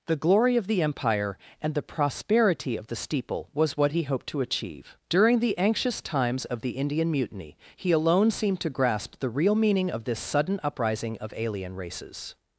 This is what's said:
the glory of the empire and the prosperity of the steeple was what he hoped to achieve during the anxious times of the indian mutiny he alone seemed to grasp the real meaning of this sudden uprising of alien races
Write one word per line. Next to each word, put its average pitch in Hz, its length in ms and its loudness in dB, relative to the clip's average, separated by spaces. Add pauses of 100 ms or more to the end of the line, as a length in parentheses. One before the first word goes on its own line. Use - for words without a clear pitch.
the 165 80 2
glory 214 420 4
of 208 80 0
the 190 160 2
empire 107 560 0 (240)
and 156 140 -2
the 143 80 0
prosperity 160 920 0
of 98 120 -8
the 117 80 -4
steeple 110 580 -4
was 151 240 0
what 147 140 4
he 160 120 0
hoped 131 240 -2
to 143 140 -4
achieve 82 560 -6 (120)
during 226 300 4
the 233 180 0
anxious 220 440 0
times 127 440 0
of 117 160 -6
the 127 100 -2
indian 147 400 0
mutiny 104 440 -4 (200)
he 180 160 -2
alone 170 400 4
seemed 196 300 -2
to - 80 -2
grasp 123 500 0
the 131 100 -2
real 170 260 2
meaning 196 360 2
of 117 140 -6
this 120 140 -2
sudden 160 440 -2
uprising 113 540 -2
of 107 180 -10
alien 98 400 -4
races - 600 -12 (220)